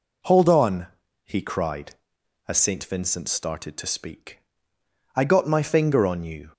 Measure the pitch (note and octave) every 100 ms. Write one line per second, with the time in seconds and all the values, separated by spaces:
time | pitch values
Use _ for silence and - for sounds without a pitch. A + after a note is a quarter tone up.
0 | _ _ - F#3 E3+ E3 A2+ F2+ F2 _
1 | _ _ _ G2+ - - E2 D2 C#2+ _
2 | _ _ _ _ - G2+ - F#2 - F#2
3 | F2 F2+ - - E2 D#2 - - - -
4 | E2+ D#2 - - _ _ _ _ _ _
5 | _ - C#3 F#3+ - D#3 C#3+ D#3+ D#3 C#3
6 | G2 F2 E2 D#2 D2+